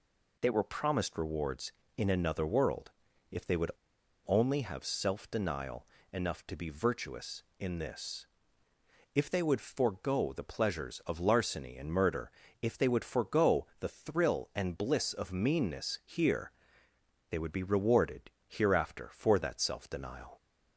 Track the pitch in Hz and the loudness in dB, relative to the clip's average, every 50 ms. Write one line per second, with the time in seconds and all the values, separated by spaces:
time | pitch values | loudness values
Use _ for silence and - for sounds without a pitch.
0 | _ _ _ _ _ _ _ _ - 127 113 110 98 _ - - - 147 151 120 | _ _ _ _ _ _ _ _ 0 2 2 2 0 _ -4 -2 0 2 2 2
1 | 95 - - - 80 78 78 78 73 69 65 - - - _ _ _ _ _ - | 0 0 -2 -4 -2 -2 0 0 0 -2 -2 -6 -10 -14 _ _ _ _ _ 0
2 | 107 98 95 90 87 82 78 - 78 78 95 131 139 95 65 - - - _ _ | 2 2 2 4 2 0 0 0 -2 2 2 2 2 2 0 -2 -8 -16 _ _
3 | _ _ _ _ _ _ - - - - 92 80 82 - - _ _ _ _ _ | _ _ _ _ _ _ -8 -8 -2 0 0 0 0 -2 -4 _ _ _ _ _
4 | _ _ _ _ _ - 95 107 120 131 139 147 123 - 73 65 - - - - | _ _ _ _ _ 2 4 4 4 4 2 -2 -2 -4 -8 -8 -6 -8 -8 -2
5 | - 98 95 107 - - - 107 98 85 71 69 67 67 60 62 - _ _ - | -2 -2 -2 -2 -6 -6 -4 -2 0 0 -2 -2 -4 -6 -8 -10 -12 _ _ -20
6 | _ _ - 95 90 87 80 - - - 92 76 85 82 71 73 107 117 120 - | _ _ -6 -2 -2 -2 -4 -4 -8 -12 -8 -6 -6 -8 -6 0 0 0 0 0
7 | - - 64 60 - - - - _ _ _ _ 101 92 90 85 78 65 - - | -6 -8 -8 -10 -10 -12 -12 -14 _ _ _ _ -6 -4 -4 -4 -4 -6 -8 -10
8 | - - - - - _ _ _ _ _ _ _ _ _ _ _ _ _ _ _ | -12 -10 -12 -12 -14 _ _ _ _ _ _ _ _ _ _ _ _ _ _ _
9 | _ _ _ 139 147 - - 180 175 156 139 120 - - - - 131 113 95 - | _ _ _ -2 0 0 -2 0 2 2 2 0 0 -12 -2 0 2 2 0 -2
10 | - 139 135 135 92 67 67 - 73 - - - 113 107 90 78 69 60 - - | -4 -2 0 0 0 -2 -4 -8 -10 -10 -2 0 0 0 0 -4 -8 -8 -10 -10
11 | - - 82 82 87 98 113 117 107 - - 87 67 64 60 62 69 76 82 92 | -8 -6 -4 0 2 4 4 4 2 0 -6 -6 -8 -10 -12 -10 -6 -2 2 2
12 | 95 90 73 67 58 - _ - - - _ _ - 117 - - 139 127 120 113 | 2 2 2 0 -8 -10 _ -20 -20 -20 _ _ -4 -4 0 0 2 2 2 0
13 | - - - 127 107 - - 156 165 135 87 71 - _ _ _ 92 90 - - | -2 0 0 0 0 2 2 4 4 6 4 4 0 _ _ _ -8 -8 -8 -8
14 | - - 147 165 175 147 92 69 - - _ 101 95 92 82 - 104 120 151 117 | -14 -6 -2 0 2 2 2 0 -4 -6 _ -2 -2 -2 -2 -2 0 0 0 0
15 | - - - - 101 95 92 92 104 131 160 170 127 87 69 67 - - - - | 0 -2 -4 -6 -6 -4 -2 0 2 2 2 2 0 0 -2 -6 -6 -8 -8 -8
16 | _ - - - 170 131 78 57 - - _ _ _ _ _ _ _ _ _ _ | _ -10 -2 2 2 2 2 2 -2 -10 _ _ _ _ _ _ _ _ _ _
17 | _ _ _ _ _ _ - 82 82 80 78 95 92 92 101 98 98 110 123 110 | _ _ _ _ _ _ -4 -4 -4 -2 -4 -4 0 2 2 2 4 6 6 6
18 | 85 - - - _ - _ _ _ _ - - 110 101 95 82 76 - - - | 4 2 -2 -14 _ -20 _ _ _ _ -2 2 4 6 6 4 4 0 -6 -14
19 | 62 57 - - - 113 104 92 78 65 62 - - - 64 60 - - - 71 | -14 -14 -16 -2 4 4 4 4 4 -2 -4 -4 -4 -4 -4 -8 -8 -8 -8 -8
20 | 67 64 62 62 60 - - _ _ _ _ _ _ _ _ | -8 -10 -10 -12 -14 -16 -20 _ _ _ _ _ _ _ _